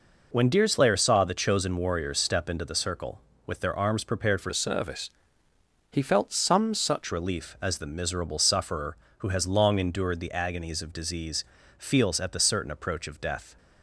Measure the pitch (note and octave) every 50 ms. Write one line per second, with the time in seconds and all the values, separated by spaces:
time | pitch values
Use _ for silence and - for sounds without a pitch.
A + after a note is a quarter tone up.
0 | _ _ _ _ _ _ - B2 B2 B2 B2 G3 G#3+ G#3+ - - C#3 A#2+ G2+ F#2
1 | - - A#2 G2+ F#2+ E2+ F#2 - - A2+ G2+ G2 F#2+ F#2+ F2+ F2 F2+ F2+ F2+ E2+
2 | D2+ C#2+ C#2+ - - - G2 F2 E2 - F2 D#2+ E2+ D2 D2+ - - G2 F2 -
3 | - A#1+ - - _ _ _ _ _ - F#2 - - F#2 - - G2+ G#2 A2 G#2+
4 | - - A#2 G#2 - G#2+ G2 F#2+ - F#2+ - - - - - - - - - -
5 | - - _ _ _ _ _ _ _ _ _ _ _ _ _ _ _ _ - C#3+
6 | C3+ - F#3 G#3 - _ - - - - F3 G3 A3 A3 G#3+ - - - D3+ -
7 | - - - E2+ E2+ F#2+ F2+ D#2+ - - - - G2 F#2+ F2+ - D#2+ D2 D2 F2
8 | F2+ E2+ F2+ F2 F2 D#2+ D#2 D2+ - - G2+ F#2+ - - F#2 D#2 D2 D2+ - -
9 | _ _ _ _ - G2+ F#2 F#2 E2+ F#2+ F#2+ G#2 G#2+ G#2 G#2 G2 F#2 F2+ F2 G2
10 | F#2 F2+ F2 E2+ F2 - - F2+ F2 F2+ F2+ F2 E2+ E2 D#2+ D#2+ E2 D#2 E2 E2
11 | E2 E2 F2 E2+ D#2+ D#2+ D2+ - - - _ _ - - _ _ - - - C3+
12 | A#2 F#2 F2 - F2+ F#2 - F2 - - - G2 - - D2+ - - F#2+ E2 D#2
13 | - D#2 D2 - - D#2+ C#2+ - - - - _ _ _ _ _